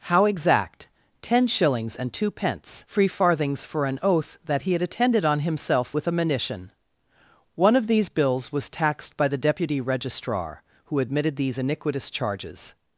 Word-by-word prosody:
How 175 +3 +5
exact! 200 -7 +1 0.3
ten 245 +1 +3
shillings 145 - +1
and 125 -1 -5
two 210 -1 -1
pence - - -5
free 200 -3 +3
farthings 165 -7 +1
for 150 -2 -2
an 135 0 -3
oath 180 -5 +1
that 145 -4 -1
he 185 - 0
had 175 - 0
attended 225 +5 +2
on 150 -1 +2
himself 150 -5 -1
with 150 +2 -3
a 170 - +1
monition! 140 - -1 0.9
One 200 +7 +6
of 230 -4 +3
these 215 -4 +3
bills 130 -2 0
was 145 -2 -3
taxed 155 -2 -2
by 145 - +3
the 140 0 -1
deputy 150 0 0
registrar, 130 0 -4 0.2
who 145 -3 -1
admitted 145 +4 -1
these 135 -2 -3
iniquitous 140 +1 -3
charges. - - -6
150 Hz, 165 wpm, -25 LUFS, 135-180 Hz, 0.9 s, One